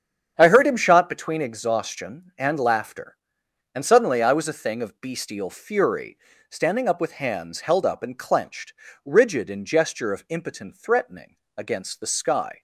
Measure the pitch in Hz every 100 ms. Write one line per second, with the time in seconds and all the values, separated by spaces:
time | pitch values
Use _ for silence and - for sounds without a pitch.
0 | _ _ _ - 165 226 285 240 - 175
1 | 175 - - 160 131 113 117 113 - -
2 | 90 143 180 - 135 151 120 110 104 -
3 | - _ _ _ _ _ _ 131 - 240
4 | 208 123 113 151 160 - 117 113 110 _
5 | 131 120 - 104 92 - - 208 151 87
6 | 58 _ _ _ _ - 156 220 240 175
7 | 165 - 135 95 85 85 - 185 110 85
8 | 120 127 - 156 95 - - _ - -
9 | 143 170 247 143 95 101 98 156 160 -
10 | 110 98 _ 165 - - 98 _ - 240
11 | - 90 - _ _ - 104 104 95 -
12 | 110 - - 139 73 -